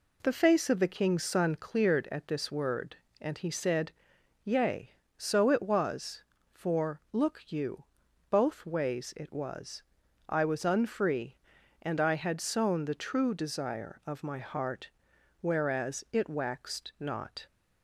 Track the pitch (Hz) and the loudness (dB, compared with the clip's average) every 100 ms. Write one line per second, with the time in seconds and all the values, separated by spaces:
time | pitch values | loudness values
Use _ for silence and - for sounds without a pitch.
0 | _ _ 262 254 330 330 - 202 185 - | _ _ -4 4 6 6 4 2 2 2
1 | 190 175 - 190 170 156 - 226 208 151 | 2 2 2 2 2 0 -4 2 4 4
2 | - 147 - 147 - 147 139 120 - - | 0 -8 -4 -4 -4 -2 0 -2 -4 -16
3 | _ _ 151 147 175 - 185 160 156 _ | _ _ -8 -4 -4 -2 0 2 0 _
4 | _ _ _ _ - 254 220 - - _ | _ _ _ _ 0 2 2 -2 -10 _
5 | _ _ - 208 214 294 190 208 135 85 | _ _ 0 4 6 4 4 2 2 -2
6 | - - _ _ _ _ 180 165 156 151 | -8 -14 _ _ _ _ -2 0 0 -4
7 | _ 220 311 - - 156 135 - - _ | _ 0 0 -2 -8 -4 -4 -6 -16 _
8 | _ _ _ 202 269 - 165 165 135 123 | _ _ _ 4 4 0 -4 0 0 -2
9 | - - 151 147 135 - 131 - _ _ | -6 -10 -8 -6 -6 -8 -12 -16 _ _
10 | _ _ - 156 156 156 180 196 233 - | _ _ -2 2 2 2 2 2 0 0
11 | 190 131 120 _ _ - _ _ 165 156 | 0 0 -4 _ _ -20 _ _ -4 0
12 | 156 160 175 165 - 233 220 170 147 147 | 2 0 -2 -4 -2 0 2 0 -2 -4
13 | - 262 254 190 151 - 135 113 110 - | -2 0 0 -2 -4 -4 -4 -6 -8 -12
14 | - 143 151 135 120 147 131 127 - _ | -10 -8 -6 -8 -6 -4 -4 -4 -12 _
15 | _ _ _ _ 175 165 147 131 123 - | _ _ _ _ 0 2 2 0 -2 -6
16 | - 226 - 147 127 123 - - - _ | -2 -2 0 -2 -2 -4 -8 -10 -10 _
17 | 147 110 - - - _ _ _ | -6 -6 -8 -14 -18 _ _ _